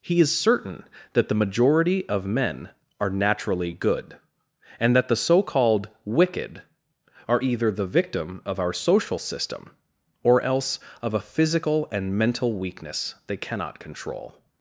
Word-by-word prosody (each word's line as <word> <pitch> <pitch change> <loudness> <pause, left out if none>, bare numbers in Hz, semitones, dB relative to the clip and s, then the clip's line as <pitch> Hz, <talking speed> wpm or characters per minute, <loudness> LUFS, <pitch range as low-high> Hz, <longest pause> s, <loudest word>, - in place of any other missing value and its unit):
He 175 0 0
is 165 -1 +5
certain 165 - +1 0.3
that - - +2
the - - +1
majority 145 - +3
of 100 -2 -1
men 100 - -2 0.3
are 100 - 0
naturally 95 -3 0
good, 85 - -2 0.6
and 120 +2 +4
that 125 - +4
the 120 - +4
so 170 - +4
called 110 - +2 0.2
"wicked" 175 - 0 0.6
are 120 +2 +2
either 120 -4 +1
the 100 -1 -3
victim 90 0 -1
of 95 0 -4
our 90 -1 -1
social - - +2
system, - - -6 0.5
or 125 +1 +6
else 130 0 -1 0.2
of 115 -2 -3
a 110 - +1
physical 155 - 0
and 100 -1 -3
mental 120 +2 +1
weakness 95 -3 -6
they - - -4
cannot - - -6
control. - - -10
115 Hz, 150 wpm, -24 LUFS, 100-140 Hz, 0.6 s, or